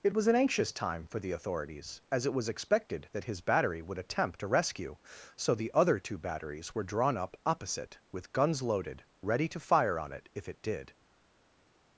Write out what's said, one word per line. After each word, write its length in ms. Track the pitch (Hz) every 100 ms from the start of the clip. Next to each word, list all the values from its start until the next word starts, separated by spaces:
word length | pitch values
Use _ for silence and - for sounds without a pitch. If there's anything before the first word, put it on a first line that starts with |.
It 120 | 202
was 140 | 208 214
an 80 | 233
anxious 360 | 269 - 113
time 340 | - 95 82 80
for 120 | 113
the 120 | 95
authorities, 680 | 85 101 85 73 73 - - _
as 140 | 131
it 80 | 127
was 160 | 127 113
expected 640 | 110 - 214 - 82 -
that 160 | 104 104
his 140 | 95
battery 400 | - 131 120 82
would 160 | 82 92
attempt 440 | - - 139 -
a 40 | 98
rescue, 500 | 131 175 - 76 73 - - - -
so 180 | -
the 160 | 113 113
other 260 | 151 170 110
two 160 | - 92
batteries 580 | 90 78 78 76 -
were 140 | 113 95
drawn 300 | 101 131 110
up 180 | 92 -
opposite 560 | 151 165 - - - - _
with 220 | 92 -
guns 300 | - 151 143
loaded 420 | 123 104 80 67 - _
ready 280 | 95 120 160
to 100 | 170
fire 400 | - 160 117 82
on 140 | 73
it 160 | 69 -
if 140 | 101 92
it 140 | 82
did. 320 | 110 90 67 _ _ _ _ _ _ _ _ _ _